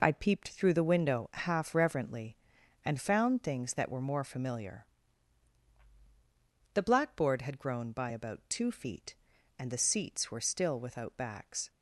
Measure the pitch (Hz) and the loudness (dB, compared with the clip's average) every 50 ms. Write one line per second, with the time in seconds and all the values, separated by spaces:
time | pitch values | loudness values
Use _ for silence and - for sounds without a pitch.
0 | - 156 151 _ - 202 196 - - - - - - 185 165 170 165 160 175 175 | 6 4 4 _ 2 2 2 2 -2 -14 -6 2 2 4 4 4 4 4 4 4
1 | 165 147 127 117 113 - - - - 175 170 160 151 - - 165 165 165 - 139 | 4 2 2 0 -2 -6 -8 -6 -2 0 0 0 -2 0 4 4 4 4 2 -2
2 | 117 - - 117 110 113 110 _ _ _ _ _ - _ _ _ _ 139 151 131 | -4 -4 -6 -8 -8 -10 -12 _ _ _ _ _ -20 _ _ _ _ -2 -2 -2
3 | - - 202 214 226 247 254 247 - 156 139 127 123 123 - - 123 - - 127 | 2 2 4 4 4 4 2 2 0 -2 -2 -2 -4 -4 -2 -2 -2 -2 -2 -4
4 | 131 135 143 143 135 - - 127 131 131 120 117 104 92 - 113 - _ _ _ | -2 -2 -2 -2 -4 -4 -6 -4 -4 -2 -4 -4 -6 -8 -10 -14 -18 _ _ _
5 | _ _ _ _ _ _ _ _ _ _ _ _ _ _ _ _ - - - - | _ _ _ _ _ _ _ _ _ _ _ _ _ _ _ _ -20 -20 -20 -20
6 | - - _ _ _ _ _ _ _ _ _ _ _ _ _ 202 185 - 240 262 | -20 -20 _ _ _ _ _ _ _ _ _ _ _ _ _ 0 4 4 4 4
7 | 302 - _ - 160 139 131 120 123 127 135 - - 139 123 120 117 117 113 - | 4 0 _ 2 2 2 2 0 -2 -8 -8 -6 -4 -4 -4 -2 -4 -6 -4 -4
8 | 127 120 117 110 - 113 104 - _ _ - - 233 240 233 - - 131 90 - | -4 -4 -6 -6 -6 -8 -8 -8 _ _ -2 0 0 -2 -2 -4 -6 -8 -8 -8
9 | _ - - _ _ _ _ _ _ _ _ - 127 123 120 - - - - 214 | _ -18 -20 _ _ _ _ _ _ _ _ -8 -6 -6 -2 0 2 2 2 2
10 | 170 - _ - - - - 117 - - - - 185 170 139 117 123 127 - 123 | 0 -2 _ -6 -6 -6 -6 -4 -2 -2 0 2 2 2 2 -2 -4 -8 -8 -8
11 | 117 - _ - 127 117 104 117 - _ - - - - _ _ | -8 -8 _ -6 -6 -6 -6 -10 -14 _ -8 -8 -8 -8 _ _